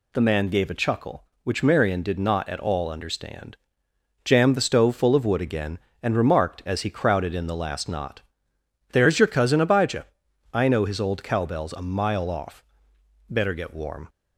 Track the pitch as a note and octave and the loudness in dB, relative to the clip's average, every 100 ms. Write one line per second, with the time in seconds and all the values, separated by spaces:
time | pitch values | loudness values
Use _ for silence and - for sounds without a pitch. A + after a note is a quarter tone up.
0 | _ B2+ A2+ G#2 G2 G2+ F#2 E2+ - - | _ 0 2 2 2 0 -2 -4 -4 -4
1 | - - _ _ - A#2 C#3 E3 G#2 F2+ | -8 -16 _ _ -6 0 4 4 4 0
2 | F2+ F2+ G2+ G2+ - F2+ G#2+ F#2 E2+ D#2+ | -2 -2 0 0 -2 -6 -2 -2 -2 -8
3 | E2 - - - - - _ _ _ _ | -10 -10 -12 -14 -16 -20 _ _ _ _
4 | _ _ - B2 C3 B2+ - B2 A#2 A#2+ | _ _ 4 6 6 2 2 4 4 2
5 | B2 C#3 A2+ F2+ E2+ D#2 D2+ F2 _ _ | 2 2 2 -2 -2 -6 -6 -10 _ _
6 | A#2+ A2+ A#2+ E3 F2 - - F#2 G#2 - | -2 2 4 4 2 -4 -6 -4 -6 -2
7 | A#2 G2 F2+ F2 E2 E2 D#2+ C#2+ - D#2+ | 0 2 0 -4 -4 -6 -6 -6 -6 -8
8 | C#2 - _ _ _ _ _ _ _ B2 | -8 -14 _ _ _ _ _ _ _ 2
9 | B2+ E3 A3 C#3 B2 D3+ E3 G3+ F3+ - | 4 4 2 4 2 2 4 2 2 -4
10 | - _ _ _ _ A2+ C3 A#2+ G2+ G2+ | -14 _ _ _ _ 0 2 2 0 -2
11 | G2 G2 - G#2 E2+ E2 D#2 E2+ F2+ G2 | -4 -4 -4 -4 -2 -8 -10 -8 -6 -2
12 | G#2 G#2 F2 E2 - - _ _ _ _ | -2 -2 -4 -6 -10 -18 _ _ _ _
13 | _ _ _ A#2 G2 E2+ E2 D#2+ D2+ D#2 | _ _ _ -2 -2 -4 -10 -8 -10 -10
14 | D#2 _ _ | -16 _ _